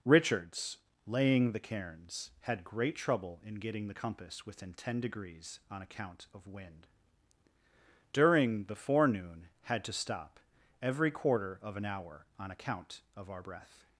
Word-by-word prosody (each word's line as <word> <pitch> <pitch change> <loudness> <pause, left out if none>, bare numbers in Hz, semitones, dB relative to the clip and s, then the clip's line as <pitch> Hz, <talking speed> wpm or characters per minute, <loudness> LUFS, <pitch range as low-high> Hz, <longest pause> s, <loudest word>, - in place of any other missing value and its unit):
Richards, 130 - +5 0.3
laying 125 +1 +5
the 110 - -4
cairns 85 -7 -8
had - - -3
great - - -1
trouble 85 -2 -1
in 105 0 -10
getting 110 0 -5
the 100 - -8
compass 95 -5 -8
within 100 -3 -12
ten 120 +7 -4
degrees 90 -9 -8
on 100 -1 -9
account 95 -3 -11
of 100 - -18
wind. 95 -5 -16 1.3
During 140 - +7
the 105 - -8
forenoon 100 - +3 0.2
had - - -1
to - - -6
stop - - -4 0.4
every 145 +5 +3
quarter 115 - +1
of 105 -1 -8
an 100 - -4
hour 95 -4 -8
on 95 -1 -9
account - - -7
of 100 -1 -13
our 95 -2 -10
breath. 90 0 -15
100 Hz, 145 wpm, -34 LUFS, 90-120 Hz, 1.3 s, During